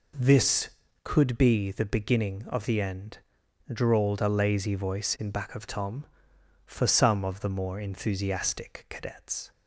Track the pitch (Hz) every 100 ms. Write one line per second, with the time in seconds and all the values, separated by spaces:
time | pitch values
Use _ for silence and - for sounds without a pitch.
0 | _ 135 127 139 - - - _ _ _
1 | - - 135 117 127 110 98 - 107 113
2 | 101 120 104 95 156 123 104 107 98 95
3 | 104 - _ _ _ _ - 110 120 110
4 | 104 101 104 104 104 104 101 98 98 98
5 | - - 104 101 98 110 - - 101 123
6 | - _ _ _ _ _ _ - 120 -
7 | 123 101 95 95 101 95 92 95 101 98
8 | 110 95 98 92 - - - - _ -
9 | - - - - - _